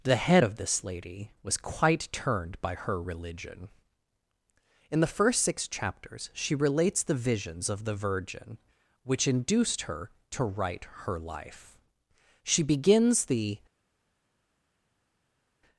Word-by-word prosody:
The 130 -1 +5
head 175 +9 +6
of 110 - +1
this 100 -2 0
lady 90 +2 -11
was - - 0
quite 160 +1 +1
turned 100 - -4
by 95 -1 -5
her 95 -6 -5
religion. 85 -1 -11 1.2
In 155 +2 +2
the 165 - +5
first 225 +9 +3
six - - +1
chapters - - -7
she 160 - -1
relates 150 +6 +2
the 165 - -1
visions 105 -9 -3
of 105 +1 -6
the 110 -1 -3
Virgin, 100 -3 -6 0.5
which 130 +2 +1
induced 140 - +1
her - - -9 0.2
to - - -3
write 95 -3 -4 0.2
her 85 - -4
life. 80 -3 -14 0.6
She 170 - +3
begins 210 - +5
the 110 -6 -2
110 Hz, 125 wpm, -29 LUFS, 95-155 Hz, 1.2 s, head